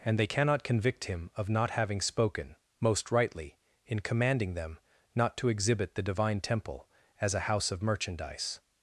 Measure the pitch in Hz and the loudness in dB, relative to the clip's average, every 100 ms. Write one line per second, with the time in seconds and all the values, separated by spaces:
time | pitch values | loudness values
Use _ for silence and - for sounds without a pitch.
0 | 117 110 110 - 147 147 - 117 120 - | 2 2 2 2 2 2 2 2 2 -2
1 | - 87 85 - 101 110 117 - 107 101 | -6 -6 -6 -6 0 0 0 0 -2 -2
2 | - - 110 - 71 - _ _ 113 104 | -2 0 0 0 -10 -16 _ _ 2 2
3 | - 120 120 85 76 _ _ _ - 110 | 2 2 2 -4 -14 _ _ _ -4 -4
4 | - 117 123 135 95 85 80 80 _ _ | 0 2 2 2 0 -4 -8 -10 _ _
5 | _ 120 120 - 123 107 101 110 95 - | _ 0 2 2 0 2 2 2 0 -2
6 | 101 95 107 104 - 117 - 65 - _ | -2 0 0 0 -2 -4 -4 -12 -14 _
7 | _ _ 104 98 - 107 - 95 107 107 | _ _ -2 0 0 0 0 -2 -2 -2
8 | - 85 76 73 - - _ _ | -4 -6 -10 -8 -8 -10 _ _